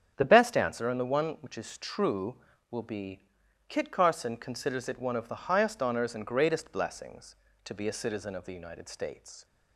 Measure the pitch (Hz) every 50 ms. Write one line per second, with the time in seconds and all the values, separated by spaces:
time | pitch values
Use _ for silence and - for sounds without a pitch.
0 | _ _ _ - 135 131 208 233 - - - 139 98 82 - - 117 120 127 127
1 | 127 127 135 147 156 160 - - - 123 - 117 107 - - - - - - -
2 | 202 170 107 95 92 110 127 - - - _ _ _ _ 120 120 107 - 107 104
3 | 98 95 95 - _ _ _ _ _ _ _ _ _ _ - 294 285 - - -
4 | 185 170 156 - - 120 117 117 - - 120 - - 143 127 131 120 - - -
5 | 123 127 123 117 113 - 113 - - - 180 196 220 208 - - 135 123 120 120
6 | 120 117 - 110 104 - 117 127 151 165 165 151 - - - 95 87 - - -
7 | - 60 - - - - - _ _ _ _ _ _ - 107 - 104 107 104 -
8 | - 117 107 101 95 104 95 92 85 - 92 90 85 85 82 - 87 - - -
9 | 87 76 64 - _ - - - - _ _ _ _ _ _